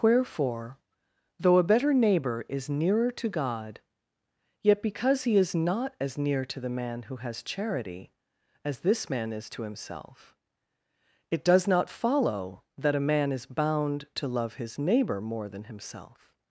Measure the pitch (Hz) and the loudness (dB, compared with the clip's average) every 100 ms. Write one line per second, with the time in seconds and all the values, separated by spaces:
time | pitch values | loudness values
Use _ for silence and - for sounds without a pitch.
0 | 220 240 254 - 135 117 117 139 _ _ | 6 4 2 -2 -2 -2 -10 -14 _ _
1 | _ _ _ _ 180 180 170 226 285 269 | _ _ _ _ 4 6 6 4 4 4
2 | 220 180 131 117 - 139 131 143 170 214 | 4 4 0 -4 -4 -6 -2 0 2 2
3 | 240 240 220 170 131 117 110 107 _ _ | 0 -2 -4 -2 -2 -4 -8 -14 _ _
4 | _ _ _ _ _ _ 208 202 220 - | _ _ _ _ _ _ 4 4 2 0
5 | 254 269 247 208 180 165 165 208 254 _ | 0 2 4 4 4 2 0 -2 -4 _
6 | 139 147 143 139 131 - 123 123 123 120 | -4 -2 0 0 -2 -6 -4 -4 -4 -6
7 | 117 127 120 117 - - 220 156 104 87 | -8 -8 -8 -8 -10 -6 -4 -4 -6 -10
8 | - _ _ _ _ _ 147 131 175 233 | -14 _ _ _ _ _ -6 -2 0 0
9 | - 127 113 110 - - 107 107 - 82 | 0 -4 -2 -6 -8 -8 -8 -8 -10 -12
10 | - - - _ _ _ _ _ _ _ | -12 -20 -20 _ _ _ _ _ _ _
11 | _ _ _ 165 - 185 196 180 - - | _ _ _ 0 4 4 6 2 2 -2
12 | 240 285 170 104 92 95 _ - 147 143 | 0 2 2 -2 -6 -10 _ -2 0 2
13 | 143 151 139 131 - 127 151 156 147 143 | 2 2 0 -2 -4 -2 0 0 0 -4
14 | 143 - 139 123 117 - 117 - 151 247 | -6 -8 -4 -2 -4 -6 -8 -4 2 2
15 | 202 98 110 113 104 98 110 104 - 98 | 2 -2 -4 -6 -6 -10 -12 -14 -14 -16
16 | 85 _ _ _ _ | -18 _ _ _ _